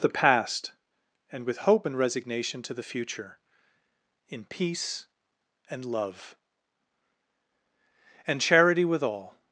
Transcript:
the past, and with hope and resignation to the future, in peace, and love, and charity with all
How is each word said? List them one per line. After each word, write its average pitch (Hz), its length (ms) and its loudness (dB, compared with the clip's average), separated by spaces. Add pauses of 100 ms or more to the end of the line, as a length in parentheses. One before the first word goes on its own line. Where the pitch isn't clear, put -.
the 147 80 4
past, - 640 2 (580)
and 123 140 -10
with 123 140 -4
hope 202 280 4
and 135 120 -4
resignation 120 640 -2
to 135 100 -10
the 117 100 -8
future, 113 560 -8 (880)
in 117 160 -12
peace, - 640 -6 (640)
and 131 140 -10
love, 104 520 -6 (1900)
and 139 140 -2
charity 175 440 6
with 165 180 0
all 104 360 -6 (140)